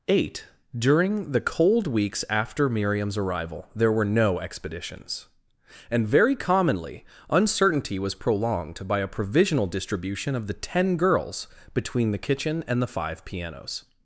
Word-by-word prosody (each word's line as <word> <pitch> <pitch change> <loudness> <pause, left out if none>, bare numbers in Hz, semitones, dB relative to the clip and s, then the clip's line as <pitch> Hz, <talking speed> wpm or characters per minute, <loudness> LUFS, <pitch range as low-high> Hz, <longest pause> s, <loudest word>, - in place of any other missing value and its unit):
Eight - - +1 0.3
During 165 - +3
the 120 - +2
cold 205 +7 +3
weeks 105 - -1
after 110 +7 +1
Miriam's 105 -3 -1
arrival 90 -5 -4
there 115 0 +4
were 110 0 +2
no 105 -3 +3
expeditions; - - -8 0.6
and 115 -2 +2
very 265 - +6
commonly 180 - 0 0.2
uncertainty 185 - +3
was 100 0 -3
prolonged 100 -3 -2
by 100 - +1
a 100 -1 -1
provisional 115 - +2
distribution 95 +6 -4
of 120 -5 -4
the 105 - -6
ten 180 0 0
girls 180 +1 +1 0.3
between 120 -3 0
the 100 -2 -3
kitchen 155 +5 -1
and 125 0 0
the 125 - 0
five 80 -3 -6
pianos. 85 -6 -8
110 Hz, 140 wpm, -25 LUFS, 100-155 Hz, 0.6 s, very